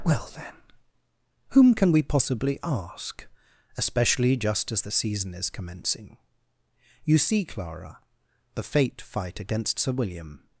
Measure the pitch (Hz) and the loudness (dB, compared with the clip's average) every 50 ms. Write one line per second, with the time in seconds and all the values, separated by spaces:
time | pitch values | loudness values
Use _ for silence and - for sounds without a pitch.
0 | - 175 147 113 - - - - - - - - _ - - - _ _ _ _ | 2 2 0 0 -2 -10 -14 -14 -14 -14 -16 -20 _ -20 -20 -20 _ _ _ _
1 | _ _ _ _ _ _ _ _ _ - - 269 262 254 226 - 202 180 160 156 | _ _ _ _ _ _ _ _ _ 4 6 8 8 8 8 6 4 4 4 4
2 | 143 - 147 139 - - 135 107 135 135 139 - - 170 151 104 87 92 - - | 2 2 2 2 2 0 -2 -2 -2 -2 -2 -4 -4 -4 -4 -4 -4 -8 -12 -12
3 | - - - - - - - _ _ _ _ _ _ _ - - - - - 120 | -12 -12 -12 -14 -18 -20 -20 _ _ _ _ _ _ _ -8 -6 -6 -2 0 2
4 | 120 - - - 123 123 135 123 104 104 104 - - - 117 - - 117 - - | 2 2 2 2 4 2 2 2 0 0 0 0 -4 -4 -4 -6 -4 -4 -4 -2
5 | - 110 104 101 95 95 87 90 92 - - - 92 87 87 - 87 - - - | -2 -2 -2 -2 -4 -6 -6 -6 -8 -6 -6 -8 -8 -8 -10 -6 -4 -4 -4 -4
6 | 107 - - _ _ _ _ _ _ _ _ _ _ _ _ _ _ _ _ _ | -8 -18 -20 _ _ _ _ _ _ _ _ _ _ _ _ _ _ _ _ _
7 | - 156 156 151 - - 220 214 180 - - - 90 82 80 80 87 80 - - | 2 4 4 4 4 2 0 -2 -2 -4 -8 -8 -8 -8 -8 -10 -12 -14 -16 -18
8 | _ _ _ _ _ _ _ _ _ _ _ 117 104 - - 147 160 - - - | _ _ _ _ _ _ _ _ _ _ _ -10 -8 0 2 2 2 2 -2 -10
9 | - - - 107 92 90 - - 95 - 110 110 110 - - - - 135 127 131 | -20 -6 -6 -6 -6 -6 -8 -10 -6 -2 -2 -2 -2 -2 -4 -2 -2 -2 -2 -2
10 | 120 95 87 82 80 78 73 71 _ _ _ _ | -2 -4 -4 -8 -12 -14 -16 -18 _ _ _ _